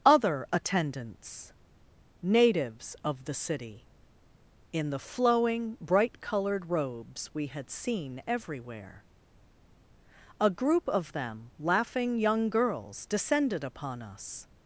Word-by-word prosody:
Other 215 - +7
attendants. 145 - -2 0.7
Natives 180 - +4
of 135 -3 -3
the 150 - -5
city, 120 -7 -5 0.9
in 155 -2 -1
the 140 - -2
flowing, 235 - +2
bright 195 +8 +3
colored 200 -4 -1
robes 130 -9 -3
we 150 -1 -2
had 140 -2 -10
seen 145 - -4
everywhere. 120 - -6 1.3
A 210 - +6
group 285 - +2
of 170 -7 0
them 120 -5 -7
laughing 230 +8 +2
young 220 0 +3
girls 210 - 0
descended 210 - +1
upon 130 -2 -8
us. 100 -2 -10
170 Hz, 105 wpm, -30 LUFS, -, 1.3 s, Other